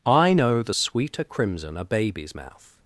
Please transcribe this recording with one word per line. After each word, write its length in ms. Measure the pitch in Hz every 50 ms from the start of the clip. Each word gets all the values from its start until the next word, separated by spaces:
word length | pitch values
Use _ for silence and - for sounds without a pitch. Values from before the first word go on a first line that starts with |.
| _
I 280 | - 135 151 170 180 185
know 300 | 175 127 120 120 117 113
the 100 | -
sweeter 540 | 98 - - - - 120 135 147 - - 156
crimson 520 | _ - - 117 101 90 82 76 78 78
A 60 | 87 90
baby's 540 | - 117 110 110 107 90 80 78 78 -
mouth. 400 | 76 67 67 - - - - _ _ _